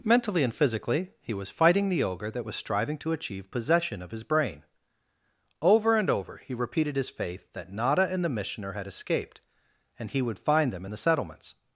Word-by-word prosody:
Mentally 220 -6 +4
and 120 -3 -1
physically 145 - +1
he 115 - -5
was 100 -1 -6
fighting 180 +5 +5
the 180 - +1
ogre 95 +3 -2
that 120 0 -5
was 110 -1 -6
striving 110 +9 -1
to 160 - -3
achieve 100 -12 -5
possession 140 - +1
of 90 - -12
his 110 0 -7
brain. 125 - 0 1.0
Over 220 +6 +6
and 215 - +1
over 95 - -1
he 130 - -10
repeated 130 +5 -1
his 135 -1 0
faith 90 +1 -7
that - - -10
Nada 125 - +3
and 185 -1 -1
the 170 - +1
Missioner 105 -4 -4
had 100 0 -7
escaped 100 - -3 0.6
and - - -8
he 135 - +1
would 115 -6 -3
find 150 -3 +3
them 90 -2 -8
in 95 - -9
the 105 - -5
settlements. 145 - 0
125 Hz, 200 wpm, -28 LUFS, 100-165 Hz, 1.0 s, Over